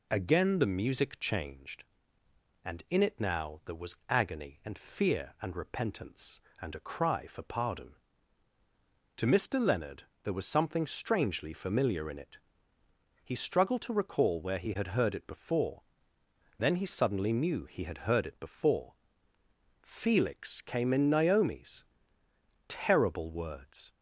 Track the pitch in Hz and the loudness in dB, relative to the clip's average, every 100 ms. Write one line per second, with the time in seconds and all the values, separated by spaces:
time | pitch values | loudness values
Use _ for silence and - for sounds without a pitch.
0 | _ 104 90 160 190 190 113 92 117 131 | _ -2 4 4 4 4 2 2 0 0
1 | 139 - - 98 71 69 67 - - _ | -2 -2 -2 -2 -4 -10 -16 -16 -18 _
2 | _ _ _ _ _ _ 90 85 - 185 | _ _ _ _ _ _ -10 -10 -2 2
3 | 202 - 101 85 78 78 - 82 87 - | 2 0 -2 0 -4 -10 -10 -8 -8 -10
4 | - 127 95 80 71 - 110 107 - - | 0 0 0 -4 -10 -12 -10 -10 -14 0
5 | 175 101 69 - 101 87 - - 117 - | 0 0 -4 -8 -8 -6 -8 -4 -4 -4
6 | 69 - - - _ _ 80 82 - - | -14 -8 -8 -8 _ _ -10 -10 -12 -2
7 | 165 110 - - - 117 120 85 65 - | 0 0 -6 -14 -8 -4 -4 -4 -10 -20
8 | _ _ _ _ _ _ _ _ _ _ | _ _ _ _ _ _ _ _ _ _
9 | _ - 113 196 - 262 220 95 73 67 | _ -2 2 2 2 0 2 0 -4 -14
10 | - _ 104 95 - 151 160 170 156 - | -20 _ -6 -2 0 0 0 -2 -4 -6
11 | - 214 113 - 78 80 92 110 135 87 | -2 0 2 -2 -8 -6 0 2 2 0
12 | 78 71 69 - _ _ _ _ _ _ | -4 -8 -14 -20 _ _ _ _ _ _
13 | _ _ - 127 - 180 190 254 - 214 | _ _ -6 -4 0 2 2 0 -2 -4
14 | 196 - 113 85 85 95 110 98 92 107 | -2 2 2 2 -2 -4 -2 -4 -2 2
15 | 113 85 - - - 165 95 - _ _ | 2 0 -8 -16 -2 0 0 -4 _ _
16 | _ _ _ _ _ - - 175 196 - | _ _ _ _ _ 0 0 2 -2 0
17 | 113 98 104 113 165 131 71 - 82 80 | 2 2 2 2 0 -2 -6 -8 -8 -4
18 | 104 120 - _ 80 - 156 101 62 _ | 2 2 0 _ -14 0 2 2 -4 _
19 | _ _ _ _ _ _ _ _ - - | _ _ _ _ _ _ _ _ -18 -2
20 | 226 214 95 - - - - 123 123 131 | 4 4 4 -2 -8 -8 -4 0 2 4
21 | 143 151 165 208 156 69 - - - _ | 4 4 4 4 2 -2 -10 -14 -14 _
22 | _ _ _ _ _ _ _ - - 180 | _ _ _ _ _ _ _ -6 4 6
23 | 104 80 82 82 82 71 - - - _ | 6 0 -6 -4 -6 -8 -12 -16 -16 _